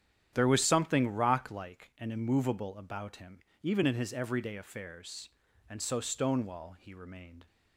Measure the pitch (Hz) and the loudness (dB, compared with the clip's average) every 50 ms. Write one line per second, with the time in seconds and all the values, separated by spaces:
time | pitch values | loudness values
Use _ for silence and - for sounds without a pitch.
0 | _ _ _ _ _ _ _ 127 123 127 135 131 - - 160 165 160 - - 139 | _ _ _ _ _ _ _ 4 6 6 6 6 6 6 4 4 4 4 4 4
1 | 127 113 101 107 117 120 127 131 - - 107 101 92 90 90 _ - _ _ _ | 4 4 2 2 4 4 4 4 2 -6 -10 -8 -10 -10 -14 _ -20 _ _ _
2 | 113 113 113 110 113 113 127 139 123 131 117 98 107 95 98 104 98 87 107 101 | -6 -6 -4 -2 0 2 2 4 4 2 -2 -2 -4 -8 -8 -10 -10 -8 -8 -8
3 | 104 101 - - 92 90 95 90 _ _ _ _ - 160 214 202 170 139 120 117 | -8 -8 -12 -14 -18 -18 -18 -20 _ _ _ _ -4 0 2 4 4 4 4 2
4 | 123 104 120 127 127 113 123 123 113 110 107 98 95 - - 110 95 87 85 85 | -2 -4 -2 -4 -2 -2 -2 -2 -2 -4 -8 -10 -12 -12 -12 -12 -12 -12 -14 -14
5 | 87 - - - - - _ _ _ _ _ _ _ - 104 107 - - 131 117 | -16 -14 -14 -14 -14 -16 _ _ _ _ _ _ _ -14 -10 -8 -4 -2 -2 -2
6 | 113 - - - 135 135 135 127 113 95 90 85 80 87 90 - _ 101 95 92 | -2 -4 -2 0 0 2 2 0 0 -2 -6 -10 -12 -14 -16 -18 _ -18 -16 -14
7 | 90 90 92 92 90 87 87 85 85 _ _ _ _ _ _ | -14 -14 -14 -14 -16 -18 -18 -20 -20 _ _ _ _ _ _